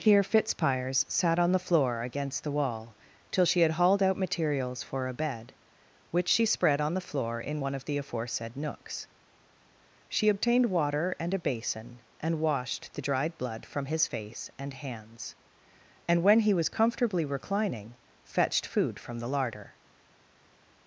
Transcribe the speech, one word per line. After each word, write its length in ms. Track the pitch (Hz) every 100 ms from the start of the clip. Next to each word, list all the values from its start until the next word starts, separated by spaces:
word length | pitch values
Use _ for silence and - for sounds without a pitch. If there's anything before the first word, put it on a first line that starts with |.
Here 220 | 214 202
Fitzpiers 800 | 196 220 - - 151 131 127 135 -
sat 300 | - 170 165
on 140 | 175
the 80 | 180
floor 420 | - 170 131 117
against 420 | 123 139 139 -
the 80 | 151
wall 440 | 143 135 113 113 - - - _
till 140 | -
she 140 | 175 180
had 140 | 160
hauled 280 | 160 180 196
out 160 | 190 -
materials 640 | 185 - 156 143 127 127
for 260 | - 135 127
a 60 |
bed, 400 | 127 151 117 120 - _ _ _ _ _
which 180 | 175 180
she 200 | - 226
spread 340 | - 165 143
on 140 | 151
the 120 | 180 -
floor 320 | 143 117 117
in 220 | - 151
one 160 | 135
of 80 | 139
the 140 | - 143
aforesaid 580 | 135 117 120 - 117
nooks. 540 | 123 151 - - - - _ _ _ _ _ _ _ _ _ _
She 220 | - 214
obtained 380 | 202 240 240 233
water 500 | 180 147 147 175 -
and 140 | 170
a 60 | 185
basin, 600 | 160 117 - 113 117 120 _ _
and 180 | 160 160
washed 540 | 156 139 123 - -
the 80 | -
dried 360 | - 135 156 -
blood 280 | 123 113
from 220 | - - 139
his 200 | 156
face 460 | - 117 107 - - -
and 160 | 139
hands; 600 | 127 139 113 107 113 - - _ _ _ - - _ -
and 140 | 170
when 200 | 180 220
he 120 | 214
was 160 | 185 160
comfortably 560 | - 233 - 233 180
reclining, 720 | 147 139 - 202 214 117 107 120 _ _
fetched 440 | - - 156 - -
food 320 | 214 143 104
from 180 | - 120
the 100 | 120
larder. 500 | 143 127 110 101 _ _ _ _ _ _ _ _ _ _ _